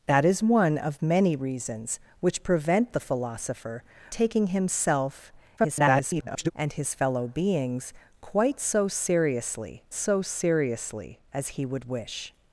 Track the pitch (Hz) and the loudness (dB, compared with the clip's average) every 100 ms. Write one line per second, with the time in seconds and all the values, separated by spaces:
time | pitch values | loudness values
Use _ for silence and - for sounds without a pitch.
0 | - 139 160 190 220 233 170 151 151 143 | 4 4 6 4 4 4 4 2 -2 -2
1 | 156 175 190 143 135 131 - 110 113 - | 2 4 4 2 -4 -6 -6 -8 -8 -10
2 | - _ 175 - - 175 151 190 240 139 | -10 _ -2 -2 0 0 4 2 2 -2
3 | - 127 120 113 - 127 117 113 - - | -2 -4 -4 -6 -8 -8 -8 -12 -14 -20
4 | - - 226 226 202 190 185 - - 143 | -14 -2 0 2 0 0 0 0 2 2
5 | 135 - - - - - 202 - 143 135 | 0 -6 -20 -20 -20 -2 0 4 4 4
6 | 139 165 - - 165 - 147 - 143 - | 2 -4 -4 -4 -4 -4 -4 -4 -6 -2
7 | 135 127 123 123 190 170 127 123 - - | 0 0 -4 -2 0 0 -2 -4 -8 -18
8 | - _ - 202 247 277 - 214 196 - | -20 _ -4 0 0 0 -2 0 0 -2
9 | - 170 160 120 - - 98 - _ - | 0 2 2 0 -4 -8 -10 -12 _ -6
10 | - 196 185 - 175 160 135 113 - 110 | 0 0 0 -2 2 2 2 -2 -6 -10
11 | 78 - _ 135 - - 135 135 123 127 | -12 -18 _ -8 -6 -6 -6 -6 -6 -6
12 | 104 - - _ _ | -6 -12 -12 _ _